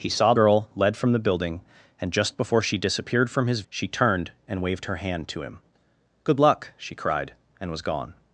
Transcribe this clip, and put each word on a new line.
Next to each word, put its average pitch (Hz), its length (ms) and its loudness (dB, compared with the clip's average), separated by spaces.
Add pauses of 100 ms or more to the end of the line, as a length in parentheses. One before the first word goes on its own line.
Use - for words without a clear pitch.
He 113 80 -6
saw 110 280 4
girl 107 380 6
led 98 220 2
from 120 160 2
the 110 120 0
building 87 360 0 (400)
and 90 100 -4
just 104 240 0
before 113 260 0
she - 140 -2
disappeared 117 540 -2
from 127 180 -2
his 120 220 -2
she - 180 -6
turned 92 440 0 (160)
and 95 120 -4
waved 90 260 -2
her 98 100 -4
hand 87 320 -6
to 78 160 -8
him: - 160 -12 (640)
"Good 139 160 0
luck!" 143 380 2
she - 180 -14
cried, 73 380 -4 (280)
and 90 80 -6
was 80 140 -8
gone. 76 320 -6 (180)